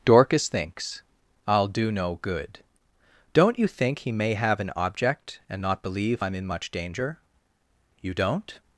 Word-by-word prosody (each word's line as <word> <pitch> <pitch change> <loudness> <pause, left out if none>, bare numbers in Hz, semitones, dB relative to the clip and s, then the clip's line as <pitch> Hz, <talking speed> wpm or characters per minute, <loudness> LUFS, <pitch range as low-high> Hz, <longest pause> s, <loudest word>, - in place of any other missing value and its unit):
Dorcas 130 +5 +8
thinks - - -5 0.4
I'll 105 -1 +5
do 110 +2 -1
no 90 -4 -3
good. - - -6 0.7
Don't 205 +10 +6
you 215 - +4
think 140 -7 -1
he 125 - -5
may 110 0 0
have 110 -1 +1
an 100 -2 -4
object - - -2
and 95 +1 -7
not 95 0 -1
believe 100 +4 -2
I'm 95 -1 -2
in 95 0 -6
much 100 - -5
danger? 90 - -5 0.8
You 95 - -6
don't?' 195 - -2
105 Hz, 155 wpm, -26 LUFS, 95-130 Hz, 0.8 s, Dorcas